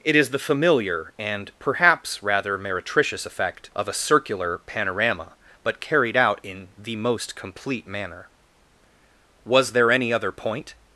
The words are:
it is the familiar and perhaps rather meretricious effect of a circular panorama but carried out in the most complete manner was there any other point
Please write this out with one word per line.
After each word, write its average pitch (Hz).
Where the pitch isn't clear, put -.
it 151
is 139
the 139
familiar 131
and 104
perhaps -
rather 101
meretricious 98
effect -
of 101
a 98
circular 92
panorama 98
but -
carried 123
out 113
in 95
the 110
most 110
complete -
manner 95
was 123
there 117
any 123
other 110
point -